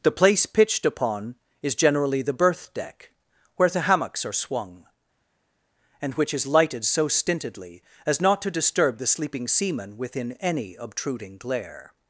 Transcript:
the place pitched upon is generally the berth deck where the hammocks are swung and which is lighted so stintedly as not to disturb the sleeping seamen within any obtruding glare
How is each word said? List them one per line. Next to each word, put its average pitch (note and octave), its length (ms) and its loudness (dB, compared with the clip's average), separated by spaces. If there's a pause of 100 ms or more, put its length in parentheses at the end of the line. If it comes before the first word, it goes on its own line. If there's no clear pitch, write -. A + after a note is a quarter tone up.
the D#3 80 6
place G3 360 4
pitched - 380 2
upon A#2 500 -2 (260)
is C#3 140 -2
generally C#3+ 480 2
the C3+ 100 -2
berth F3+ 400 0
deck - 380 -10 (460)
where F3+ 120 4
the F3+ 120 0
hammocks D#3 440 0
are G#2+ 80 -4
swung F#2+ 540 -6 (1160)
and C3+ 140 -4
which D3+ 180 0
is C3 140 -4
lighted D3+ 360 2
so D3+ 240 0
stintedly G2+ 760 -4 (240)
as D3+ 160 0
not G3 200 2
to G3 100 -4
disturb D#3 460 2
the B2 80 -6
sleeping C3 420 -4
seamen A2+ 480 -2
within B2 380 -6
any C3 420 -4
obtruding A2 600 -8
glare F#2 560 -6 (160)